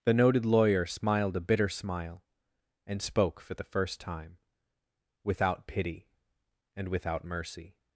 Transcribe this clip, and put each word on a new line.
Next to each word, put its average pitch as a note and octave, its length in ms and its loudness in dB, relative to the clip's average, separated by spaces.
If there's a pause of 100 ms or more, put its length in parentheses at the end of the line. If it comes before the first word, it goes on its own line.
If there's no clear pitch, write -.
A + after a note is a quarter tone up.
The A2+ 100 4
noted B2 320 4
lawyer A2 400 4
smiled G#2 500 -2
a F2+ 60 -2
bitter G2 280 2
smile, F2 540 -8 (640)
and G2+ 140 -6
spoke - 380 0
for - 140 -12
the - 100 -8
first - 360 -4
time, E2+ 380 -12 (880)
without F#2+ 440 0
pity F2 400 -6 (680)
and F#2+ 140 -8
without E2+ 340 -4
mercy. E2+ 540 -10 (180)